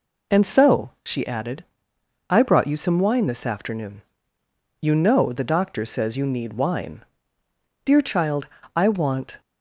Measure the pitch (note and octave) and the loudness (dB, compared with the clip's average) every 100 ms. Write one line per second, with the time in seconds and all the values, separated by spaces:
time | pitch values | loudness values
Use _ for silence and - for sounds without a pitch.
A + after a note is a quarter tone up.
0 | _ _ _ G3+ G3+ - C#4 A2 G#2 _ | _ _ _ 2 4 4 6 4 -2 _
1 | - C#3 - A#2 A#2 D3 - _ _ _ | -8 -6 -4 -6 -6 -10 -14 _ _ _
2 | _ _ _ F#3 B3+ D3+ C#3+ D3+ - F3 | _ _ _ 2 4 2 2 -4 0 0
3 | G3+ B3+ E3+ A#2+ B2 G#2 - A2+ G#2+ G#2 | 2 0 -2 -4 -6 -6 -8 -8 -10 -14
4 | _ _ _ _ _ _ _ _ D3+ D3+ | _ _ _ _ _ _ _ _ 0 2
5 | F3 C4 - B2 A#2+ E3 F#3+ - A2+ - | 4 2 2 -2 -2 -2 -2 -6 -6 -4
6 | A2+ A#2 C#3 B2+ A#2 A2 D3 D3 E2+ F#2 | -4 -2 -4 -4 -6 -4 -2 -2 -8 -14
7 | _ _ _ _ _ _ _ _ - D4 | _ _ _ _ _ _ _ _ 2 2
8 | C#4+ F#3+ D#3 D3 - - - - G3+ G3 | 4 -2 0 -2 -6 -20 -8 0 0 2
9 | C#3+ C3 C3 - _ _ | 0 -2 -6 -16 _ _